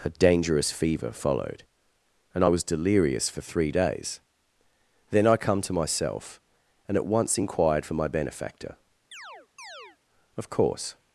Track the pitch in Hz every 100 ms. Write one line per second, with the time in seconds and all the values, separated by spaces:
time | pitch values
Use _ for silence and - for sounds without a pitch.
0 | 80 - 90 87 82 73 69 - 82 78
1 | 60 57 - 65 50 - - _ _ _
2 | _ _ _ 90 90 87 - 80 87 104
3 | 78 62 - - - 85 78 78 87 -
4 | - - _ _ _ _ _ _ _ _
5 | _ 107 110 113 - 101 - 90 80 -
6 | 67 50 - - _ _ _ _ - 101
7 | 90 110 - - - - 80 76 - 80
8 | 76 78 69 - 52 _ - - _ _
9 | _ - - 698 523 - 784 622 415 _
10 | _ _ _ - - - 62 50 - -
11 | _